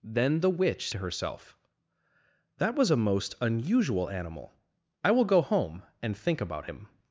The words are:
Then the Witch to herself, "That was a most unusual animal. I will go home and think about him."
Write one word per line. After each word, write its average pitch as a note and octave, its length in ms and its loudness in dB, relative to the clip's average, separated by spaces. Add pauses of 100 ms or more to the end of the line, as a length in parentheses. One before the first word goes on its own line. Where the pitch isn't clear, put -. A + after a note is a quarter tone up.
Then A#2+ 360 0
the F3+ 100 2
Witch F3 420 -2
to G#2+ 60 -4
herself, - 600 -6 (1000)
"That A3+ 180 -2
was A#3+ 160 4
a C#3+ 40 6
most G2+ 440 2
unusual A#2 720 0
animal. E2 440 -8 (500)
I F#3 80 2
will A#3+ 120 4
go F#3+ 180 4
home F#2+ 420 -2 (180)
and G#2+ 140 -2
think - 260 -2
about E2 240 -6
him." D#2 260 -12 (220)